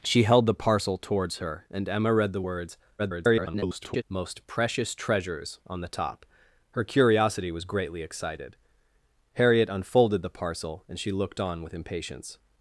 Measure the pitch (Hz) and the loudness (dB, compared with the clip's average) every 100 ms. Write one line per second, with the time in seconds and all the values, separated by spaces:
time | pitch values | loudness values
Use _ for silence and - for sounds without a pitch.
0 | - 123 110 123 113 104 - 107 - 92 | 4 4 8 6 6 0 2 2 0 -6
1 | - 101 90 - 87 78 _ 98 95 104 | -2 -2 -2 -4 -8 -10 _ -6 -4 0
2 | 110 110 104 95 92 90 87 - _ - | 4 4 2 -2 -4 -6 -8 -14 _ -6
3 | 104 87 117 113 - 101 95 - - 127 | -4 0 4 4 2 -2 -4 -4 -4 -6
4 | - 95 87 - - - 117 - 113 - | -4 -6 -6 -10 -8 -2 0 0 -4 -4
5 | - 104 87 78 - - - 90 87 - | 0 0 0 -8 -10 -14 -10 -8 -8 -4
6 | 78 55 - _ _ _ _ 123 107 139 | -6 -6 -20 _ _ _ _ -6 0 4
7 | 123 107 107 104 90 82 85 101 87 85 | 6 6 4 0 -6 -8 -4 -4 -4 -8
8 | 78 - 82 78 67 _ _ _ _ _ | -10 -8 -8 -8 -12 _ _ _ _ _
9 | _ _ _ - 123 117 110 98 95 127 | _ _ _ 2 6 6 4 0 2 4
10 | 113 101 87 - 87 82 82 78 - 85 | 6 2 -2 -6 -6 -6 -8 -10 -12 -8
11 | 107 98 95 - 95 85 80 85 - 87 | -4 -2 -4 -4 -4 -4 -8 -10 -8 -8
12 | - 64 - - _ _ | -8 -12 -14 -18 _ _